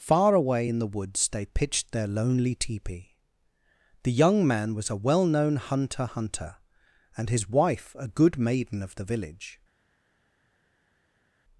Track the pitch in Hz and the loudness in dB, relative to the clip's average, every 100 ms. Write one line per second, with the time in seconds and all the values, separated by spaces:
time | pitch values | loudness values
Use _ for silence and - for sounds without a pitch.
0 | - 165 208 196 131 120 120 117 110 101 | 4 4 6 4 4 0 0 -2 -2 -4
1 | 95 - - 113 98 - 147 - - 117 | -6 -4 -4 -4 -2 -2 0 -2 -4 -4
2 | 104 104 117 127 123 120 - 107 - 90 | -2 0 2 2 0 -2 -6 -6 -8 -10
3 | 95 _ _ _ _ _ _ _ _ _ | -16 _ _ _ _ _ _ _ _ _
4 | 131 120 160 208 165 110 107 107 - 104 | -2 4 4 6 4 2 -2 -4 -6 -4
5 | 117 170 180 147 151 147 - 135 135 - | 0 2 2 2 2 -2 -2 -2 -2 -4
6 | 123 - 110 - 80 - _ _ _ _ | -6 -6 -6 -8 -12 -16 _ _ _ _
7 | _ - 113 120 95 127 175 120 - - | _ -8 -2 -2 0 2 2 0 -8 -12
8 | 131 - 170 143 117 127 117 101 95 - | -8 2 2 4 0 0 -2 -8 -8 -10
9 | 98 117 82 87 - - _ _ _ _ | -6 -6 -6 -14 -18 -20 _ _ _ _
10 | _ _ _ _ _ _ _ _ _ _ | _ _ _ _ _ _ _ _ _ _
11 | _ _ _ _ _ | _ _ _ _ _